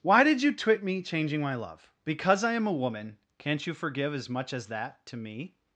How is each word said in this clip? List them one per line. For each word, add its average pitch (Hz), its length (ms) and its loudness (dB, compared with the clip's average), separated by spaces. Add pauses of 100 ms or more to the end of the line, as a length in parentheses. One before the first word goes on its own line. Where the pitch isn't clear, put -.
"Why 208 200 8
did 294 180 4
you 277 120 4
twit 214 300 2
me 190 180 -2
changing 156 400 -2
my 139 140 -2
love?" 87 360 -10 (140)
"Because 190 380 2
I 233 100 0
am 233 120 0
a 202 80 0
woman. 113 440 -4 (200)
Can't 147 300 -4
you 170 60 -4
forgive 147 400 -4
as 120 160 -8
much 127 240 -4
as 120 140 -8
that 113 400 -8
to 123 100 -12
me?" 113 380 -10 (200)